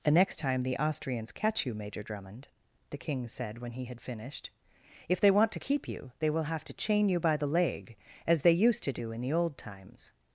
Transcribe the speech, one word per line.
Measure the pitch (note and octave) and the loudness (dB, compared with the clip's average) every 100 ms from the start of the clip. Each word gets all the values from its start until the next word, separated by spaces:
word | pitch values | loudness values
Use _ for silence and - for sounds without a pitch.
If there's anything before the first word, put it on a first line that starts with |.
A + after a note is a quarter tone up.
"The | - | 4
next | D#3+ F#3+ - | 4 4 0
time | C#3 C3 | 0 0
the | B2+ - | -2 0
Austrians | D#3 D3 - A#2+ A2 | 0 -2 -4 -6 -6
catch | - A3 - | -2 -2 0
you, | B2+ | -4
Major | G#2+ G#2 - | -4 -6 -8
Drummond," | G#2 G#2 F#2+ A2 - _ _ _ _ | -6 -8 -8 -14 -16 _ _ _ _
the | D3 | -8
king | - C3+ A#2 | -4 -4 -2
said | - A2+ A#2 | -4 -4 -6
when | A#2+ | -8
he | A#2 | -6
had | A#2+ A#2+ | -8 -8
finished, | - A2+ A#2 - - _ _ _ - - - | -8 -6 -8 -10 -14 _ _ _ -20 -20 -2
"if | F3+ | 4
they | G3+ | 6
want | G3 A3 | 6 2
to | - | 0
keep | - D4 - | -2 -2 -2
you, | F2 B2 _ | -8 -8 _
they | D#3 | 0
will | D#3 | 0
have | D3+ D#3+ | -2 -4
to | - | -6
chain | - - G#3 G#3 | -4 0 4 4
you | F3 | 2
by | D#3+ D3+ | 2 2
the | C#3+ | 2
leg, | E3 D#3 E2+ F#2+ - - - - | 2 2 0 -10 -20 -20 -8 0
as | E3 | 6
they | E3+ | 6
used | E3+ A3+ A3+ | 6 4 4
to | - | -2
do | B2 A#2 | -2 -4
in | A2+ | -4
the | B2+ | -2
old | D#3+ E3+ C#3+ | 0 0 -4
times." | A2+ G2 F#2+ - - _ _ | -12 -12 -14 -12 -14 _ _